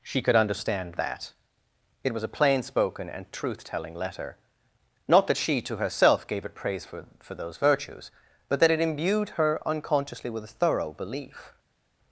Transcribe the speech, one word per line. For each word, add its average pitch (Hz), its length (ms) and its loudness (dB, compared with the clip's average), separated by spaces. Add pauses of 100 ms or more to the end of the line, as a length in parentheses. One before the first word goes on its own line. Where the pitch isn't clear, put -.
She - 200 -2
could 120 120 4
understand 101 600 2
that 69 360 -6 (720)
it 127 100 0
was 110 100 -2
a 107 120 -6
plain 139 280 4
spoken 98 440 0
and - 260 -10
truth - 320 -6
telling 82 300 -6
letter. 87 420 -6 (720)
Not 190 180 8
that - 100 2
she, 139 260 0
to 117 120 -6
herself, 104 500 4
gave 101 200 -4
it 101 100 -10
praise 98 300 -4
for - 220 -12 (120)
for - 160 -12
those 85 220 -8
virtues; - 520 0 (380)
but 135 140 0
that 160 100 6
it 160 80 2
imbued 165 520 0
her 156 360 0
unconsciously 147 640 -2
with 110 140 -6
a - 100 -18
thorough 101 380 0
belief. 117 600 -10 (600)